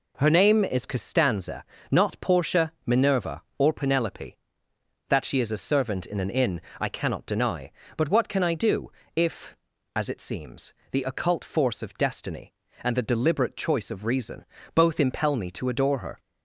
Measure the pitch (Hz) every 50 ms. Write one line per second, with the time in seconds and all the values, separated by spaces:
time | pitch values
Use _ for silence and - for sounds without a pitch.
0 | _ _ _ - 139 151 151 175 196 208 220 220 202 - - 127 - - - 120
1 | - - - 170 151 135 113 98 90 - 67 67 - _ - - - - 131 160
2 | 202 180 - _ - - 180 180 170 - - 175 160 156 _ _ _ - 120 127
3 | 135 143 139 123 - 82 71 73 _ _ _ _ 135 151 151 - 143 135 135 135
4 | 117 98 _ - - - - _ _ _ _ _ _ _ _ _ _ _ _ _
5 | _ _ 139 135 - - - 131 120 107 110 101 - - 151 143 123 113 101 92
6 | 90 - 104 101 92 95 - - - 101 90 82 - - - - - 107 - -
7 | - 135 110 73 - - 107 107 123 117 90 76 69 69 _ - - - - -
8 | 156 147 180 226 220 - - 196 185 170 170 160 226 220 156 85 65 - _ -
9 | _ _ _ 165 170 160 - - - - - _ _ _ _ _ _ _ _ 110
10 | 104 127 - - - - 117 87 78 64 55 - - - _ _ _ _ - 139
11 | - 131 - - - 175 180 139 - - - 160 139 123 110 - - 101 - -
12 | 139 127 - - - 98 82 65 57 - _ _ _ _ _ - - 123 117 123
13 | 113 - 123 113 123 160 160 135 131 - - - - - 147 120 - - 107 92
14 | 104 113 127 135 113 - - 50 - _ _ - - - _ 165 165 165 160 -
15 | 143 131 - - - 151 147 120 92 90 - - 127 127 120 131 139 139 143 120
16 | 98 71 55 _ _ _ _ _